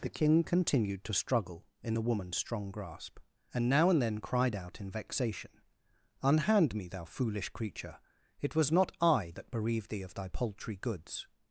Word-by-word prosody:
The - - -3
King 155 +2 +4
continued 120 - +1
to 110 - -5
struggle 100 -4 0 0.2
in 115 -1 -1
the 115 - +1
woman's 105 -6 -1
strong 105 -4 -3
grasp, 95 -5 -10 0.3
and 120 -1 +1
now 150 +7 +6
and 165 -6 +5
then 110 -3 -1
cried 125 -1 +1
out 90 -3 -9
in 100 -2 -7
vexation 110 +1 -4 0.6
"Unhand 155 - +5
me, 105 -4 -4
thou 90 0 -8
foolish 105 +2 -3
creature; 110 -4 -7 0.4
it 145 - -3
was 155 -2 +4
not 185 +2 +4
I 145 - +4
that - - -13
bereaved 115 -1 -1
thee 105 -3 -4
of 95 -1 -10
thy 95 -1 -6
paltry 110 +1 -5
goods." 95 -5 -5
110 Hz, 175 wpm, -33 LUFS, 100-135 Hz, 0.6 s, now